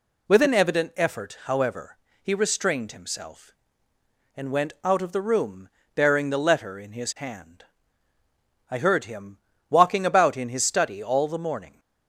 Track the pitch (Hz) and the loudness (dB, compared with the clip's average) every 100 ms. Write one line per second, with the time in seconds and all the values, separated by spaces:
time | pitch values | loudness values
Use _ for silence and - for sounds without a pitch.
0 | _ _ - 208 190 208 175 165 165 - | _ _ 4 4 6 4 2 0 -4 -2
1 | 165 - 101 - - 135 127 92 - - | -2 -2 -14 -12 -4 0 0 -2 -16 -20
2 | _ _ - 196 208 - 196 143 110 - | _ _ -6 -2 -2 0 -2 -2 -8 -14
3 | 90 - 80 - - _ _ _ _ _ | -12 -10 -12 -18 -20 _ _ _ _ _
4 | _ _ _ - 135 139 147 - 185 190 | _ _ _ -12 -4 -4 -4 -4 0 0
5 | 185 196 202 220 117 92 95 _ _ - | 0 -6 0 -2 -2 -8 -20 _ _ 2
6 | 147 143 143 139 156 156 107 98 104 110 | 4 4 0 0 2 2 0 -14 -14 -8
7 | 120 - 135 101 82 85 - _ _ _ | -8 -8 -12 -14 -18 -20 -20 _ _ _
8 | _ _ _ _ _ _ _ 127 170 180 | _ _ _ _ _ _ _ -2 2 2
9 | - 107 101 101 _ _ _ 156 180 196 | -2 -14 -16 -20 _ _ _ 6 6 4
10 | 185 190 165 131 120 127 - 190 151 98 | 2 4 4 2 -8 -2 -2 0 -2 -4
11 | 104 131 151 165 165 123 90 _ _ _ | -2 0 0 -4 -6 -8 -10 _ _ _